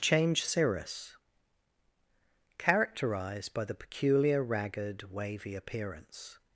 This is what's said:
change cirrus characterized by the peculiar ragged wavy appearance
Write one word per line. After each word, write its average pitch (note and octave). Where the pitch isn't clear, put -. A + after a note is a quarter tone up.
change D#3+
cirrus -
characterized G#2
by A2+
the G#2
peculiar C#3
ragged G#2
wavy G2+
appearance G2